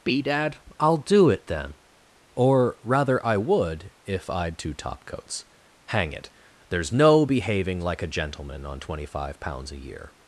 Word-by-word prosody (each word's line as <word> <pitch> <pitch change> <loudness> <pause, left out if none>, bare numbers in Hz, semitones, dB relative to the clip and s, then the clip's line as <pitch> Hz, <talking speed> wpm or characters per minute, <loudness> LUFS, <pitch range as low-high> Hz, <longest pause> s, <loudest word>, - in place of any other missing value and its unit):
"Bedad, 145 +3 0 0.2
I'll 155 +2 +5
do 195 +6 +6
it 95 - -1
then! - - -7 0.6
Or, 125 -1 +4
rather, 130 +2 +2
I 115 -3 +2
would, 95 -3 0
if 95 -2 -6
I'd 85 -3 -4
two 80 -3 -7
top - - -11
coats. - - -9 0.4
Hang - - -1
it! - - -13 0.4
There's 85 -2 -3
no 155 +4 +7
behaving 100 -10 0
like 85 -1 -4
a - - -3
gentleman 75 -3 -7
on 70 -2 -11
twenty 75 0 -9
five 70 0 -9
pounds 65 +1 -9
a 70 - -14
year." 65 0 -16
95 Hz, 165 wpm, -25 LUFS, -, 0.6 s, no